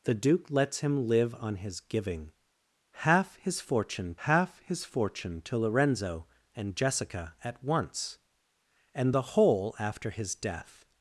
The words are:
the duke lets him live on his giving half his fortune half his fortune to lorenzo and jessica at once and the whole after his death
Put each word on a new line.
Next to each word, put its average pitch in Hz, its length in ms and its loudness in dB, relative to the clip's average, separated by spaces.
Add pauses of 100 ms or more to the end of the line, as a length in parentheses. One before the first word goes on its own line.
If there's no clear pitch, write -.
the 127 120 2
duke 143 340 2
lets 139 300 0
him 143 280 0
live 117 280 4
on 107 220 -4
his 92 220 -8
giving 87 520 -4 (720)
half 175 320 4
his - 240 -6
fortune 98 540 -2 (120)
half 170 340 2
his - 260 -8
fortune 95 560 -4
to - 160 -4
lorenzo 110 680 2 (280)
and 101 220 -6
jessica 98 680 -4
at 120 180 -8
once - 560 -4 (760)
and 131 180 2
the 131 240 -2
whole 113 440 4
after 107 320 -4
his 101 260 -6
death - 480 -8 (160)